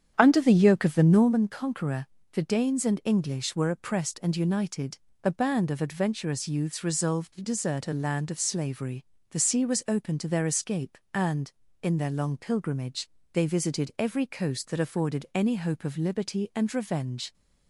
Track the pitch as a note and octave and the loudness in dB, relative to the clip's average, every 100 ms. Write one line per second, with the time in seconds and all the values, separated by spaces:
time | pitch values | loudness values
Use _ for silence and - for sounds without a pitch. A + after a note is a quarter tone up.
0 | _ - B3+ D4+ C4 F#3 G3+ F#3+ F3 E3 | _ 6 6 8 6 8 8 6 2 6
1 | D#3+ G3 A#3+ A3+ G#3 - C4+ A#3+ D3+ C3 | 8 8 6 4 0 -2 -6 -4 -4 -4
2 | C3+ - _ - D#3 G#3 C4 C4 A#3+ G3+ | -6 -18 _ -6 0 0 2 0 0 0
3 | - G#3 D3 C3+ - D#3+ D#3 F3 - G#3 | 2 0 0 -4 -4 -2 -2 -2 -4 -4
4 | D3+ - F3 E3 E3+ G3+ G3 - C3+ - | -4 -4 -4 0 0 0 -2 -4 -8 -8
5 | _ _ F#3+ F3 B3+ C4 E3 D3 D#3 D#3 | _ _ -4 -2 -2 0 0 -2 -4 -2
6 | G3+ A3 D#3+ C#3 - D3 D3+ - E3+ D#3 | -4 -2 -4 -4 -4 -2 -4 -4 -4 -2
7 | E3 D#3+ E3 - G3+ A#3 F3+ C#3 D#3+ C#3+ | -2 -2 -6 -10 -6 -4 -2 -4 -4 -4
8 | D3 C#3+ D3+ E3 - F3+ C#3+ C3 C3 B2+ | -2 -2 -4 -4 -4 -2 -4 -4 -8 -8
9 | _ _ _ E3 - B3 B3+ A#3+ - G#3+ | _ _ _ -2 0 0 0 -2 0 -2
10 | - D#3 D#3+ E3 D#3+ - - F#3+ C3 - | -2 -4 0 0 0 -2 -4 -4 -6 -12
11 | _ G3 F3+ D3 C#3 _ - _ F3+ E3 | _ -2 0 0 -4 _ -20 _ -2 0
12 | C#3+ C#3+ D3 C#3+ - A3+ D#3+ C3+ B2+ - | 0 -2 -2 -4 -2 -2 -2 -4 -4 -8
13 | - - _ F3 E3 F3 D#3+ D3+ C#3+ - | -12 -18 _ -2 0 0 0 -2 -4 -2
14 | A3+ C4+ C4 - E3 B2+ - D#3+ D#3+ F3 | -2 -2 -4 -2 -4 -4 -6 -4 -2 0
15 | D#3 C#3 - F#3 G#3+ A3+ E3+ D#3 D3+ D3 | -2 -2 -4 -2 0 0 -2 -2 -4 -2
16 | E3+ G3 G3+ G3 G3+ A3 A3 B3+ G#3 D#3 | -2 -2 -4 -4 -4 -2 -2 -2 -4 -4
17 | C3 B2 - _ _ _ | -4 -8 -10 _ _ _